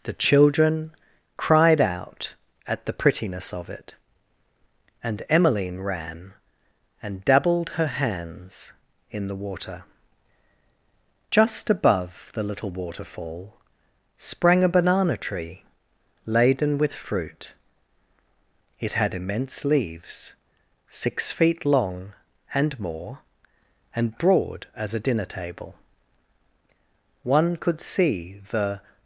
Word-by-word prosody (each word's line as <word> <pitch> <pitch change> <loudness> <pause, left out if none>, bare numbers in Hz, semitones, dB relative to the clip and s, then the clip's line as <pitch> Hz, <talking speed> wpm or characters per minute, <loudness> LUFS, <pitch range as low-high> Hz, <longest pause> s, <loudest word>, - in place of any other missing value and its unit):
The - - -6
children 155 +2 +5 0.5
cried 160 0 +6
out 90 -8 -2 0.3
at - - -4
the - - -3
prettiness 90 -1 0
of 90 -1 -8
it, - - -12 1.1
and 110 -3 -4
Emmeline 110 - +3
ran 90 -1 -7 0.7
and 95 -2 -8
dabbled 170 - +4
her 165 -1 0
hands 90 - -5 0.4
in 105 -2 -5
the 100 - -6
water. 100 -1 -8 1.5
Just 220 +2 +4
above 95 - +2
the 110 - -3
little 105 -1 -6
waterfall 90 +1 -9 0.6
sprang 175 +1 +3
a 180 - +5
banana 180 0 +3
tree 90 -1 -7 0.6
laden 130 +6 +3
with 150 -1 0
fruit; - - -7 1.3
it - - -4
had - - +1
immense 100 +8 -3
leaves 120 - -1 0.6
six - - +1
feet 165 0 +2
long 100 -9 0 0.4
and 140 -1 0
more, 85 -5 -8 0.8
and 115 -1 -2
broad 185 +2 +2
as 110 +1 -4
a - - -1
dinner 110 -2 -1
table. 90 -2 -10 1.5
One 155 +7 +3
could 170 -1 -2
see 100 - 0
the 100 -2 -2
110 Hz, 105 wpm, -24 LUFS, 95-155 Hz, 1.5 s, cried